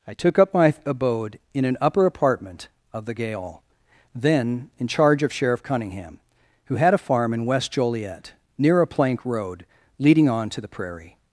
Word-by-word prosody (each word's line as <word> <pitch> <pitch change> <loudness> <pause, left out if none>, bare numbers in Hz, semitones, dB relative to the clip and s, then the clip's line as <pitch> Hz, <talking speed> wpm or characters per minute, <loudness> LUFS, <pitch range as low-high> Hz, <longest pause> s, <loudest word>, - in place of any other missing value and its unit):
I - - -13
took 175 +2 +1
up 195 0 +6
my 165 -4 +5
abode 120 -5 -3 0.2
in 135 -2 -1
an 130 -1 -1
upper 155 +7 +3
apartment 120 - -2 0.2
of 110 -1 -10
the 115 0 -8
gaol, 105 -8 -8 0.5
then 125 -2 -1
in 125 - -4
charge 150 +3 +3
of 145 - 0
Sheriff 125 -3 -1
Cunningham, 100 - -7 0.5
who - - -4
had 175 +4 +4
a 200 - +4
farm 120 -6 -1
in 115 0 -4
West 130 +1 -1
Joliet, 115 -7 -4 0.2
near 165 +6 +4
a 165 - +3
plank 130 -5 -1
road, 95 -7 -6 0.3
leading 150 +1 +6
on 115 -2 -2
to - - -8
the 105 - -14
prairie. 85 -2 -12
125 Hz, 180 wpm, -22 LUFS, 110-145 Hz, 0.5 s, up